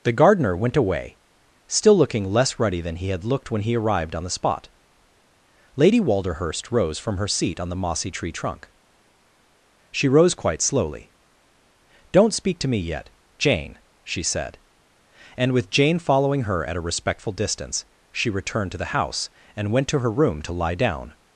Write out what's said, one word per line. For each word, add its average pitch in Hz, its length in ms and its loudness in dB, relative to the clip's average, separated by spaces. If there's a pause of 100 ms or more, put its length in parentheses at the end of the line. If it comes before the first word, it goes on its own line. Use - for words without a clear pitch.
The 120 80 2
gardener 139 460 6
went 120 180 -2
away, 90 440 0 (480)
still - 280 6
looking 123 300 2
less 113 320 0
ruddy 92 240 0
than 82 140 -6
he 92 140 -6
had 90 140 -4
looked 127 280 -4
when 110 100 -2
he 117 140 0
arrived 98 400 0
on 82 80 -6
the 90 80 -8
spot. - 380 -4 (1040)
Lady 196 240 6
Walderhurst 92 720 -2
rose 90 260 0
from 104 200 -4
her 101 100 -4
seat 95 320 -4
on 90 100 -6
the 87 60 -6
mossy 90 340 -4
tree 87 220 -8
trunk. - 400 -10 (1200)
She - 180 0
rose 160 240 6
quite - 280 -4
slowly. 78 500 -2 (1000)
"Don't 208 220 6
speak - 260 -2
to - 80 -2
me 120 120 0
yet, 82 320 -6 (260)
Jane," 90 420 0 (240)
she - 200 -6
said. 71 340 -4 (800)
And 127 140 0
with 123 180 0
Jane 156 300 4
following 139 440 2
her 92 220 -2
at 82 100 -6
a 90 60 -4
respectful 85 500 -4
distance, 90 540 -6 (260)
she - 180 -4
returned 95 420 -4
to 90 60 -10
the 87 160 -6
house 90 360 -4 (260)
and 104 160 -4
went 135 180 2
to 147 100 0
her 117 120 0
room 104 320 0
to 87 100 -8
lie 87 220 -2
down. 82 380 -2 (220)